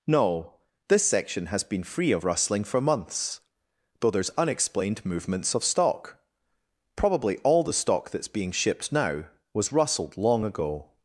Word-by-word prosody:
"No. 85 - +2 0.3
This 200 +1 +6
section 100 - +1
has 100 +1 -1
been 100 -2 -5
free 170 - 0
of 85 - 0
rustling 95 +3 +1
for 125 +5 -1
months, 155 +2 -1 0.6
though - - +4
there's - - -1
unexplained 105 +3 0
movements 90 +1 -2
of - - 0
stock. - - +1 0.8
Probably 190 -5 +1
all 165 +1 +5
the - - -4
stock - - +1
that's - - -5
being 95 -4 -5
shipped 95 - -1
now 75 +2 0 0.3
was 105 +4 -1
rustled 155 -6 +1
long 115 +2 +2
ago. 75 -8 -5
105 Hz, 150 wpm, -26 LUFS, 90-150 Hz, 0.8 s, This